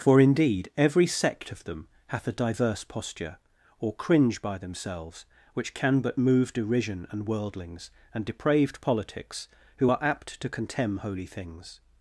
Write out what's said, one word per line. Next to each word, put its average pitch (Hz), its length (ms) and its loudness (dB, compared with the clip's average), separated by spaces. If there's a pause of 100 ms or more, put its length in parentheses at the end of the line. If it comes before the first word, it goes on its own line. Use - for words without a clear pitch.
For 135 180 8
indeed, 135 580 4
every 151 280 4
sect - 460 -4
of - 120 -14
them, 78 240 -10 (180)
hath - 200 -8
a 113 60 -2
diverse 113 520 -2
posture, - 520 -10 (440)
or 110 140 -2
cringe 139 460 4
by 101 160 -6
themselves, 90 720 -12 (260)
which - 220 -6
can 135 260 2
but 123 160 -4
move 127 380 4
derision 107 560 -2
and 104 180 -6
worldlings, 98 640 -6 (240)
and 110 100 -4
depraved 147 560 0
politics, - 680 -4 (300)
who 127 140 4
are 127 120 4
apt - 420 -4
to 131 80 -4
contemn 110 500 -4
holy 95 260 -6
things. 87 560 -14 (200)